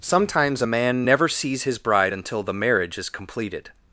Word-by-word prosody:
Sometimes 150 -8 +2
a - - +1
man 125 +2 0
never 140 +6 +5
sees 135 -4 -2
his 130 -4 -3
bride 100 -4 +3
until 100 +3 -6
the - - -5
marriage 100 - 0
is - - -5
completed. 100 +1 -9
125 Hz, 185 wpm, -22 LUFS, 105-135 Hz, -, never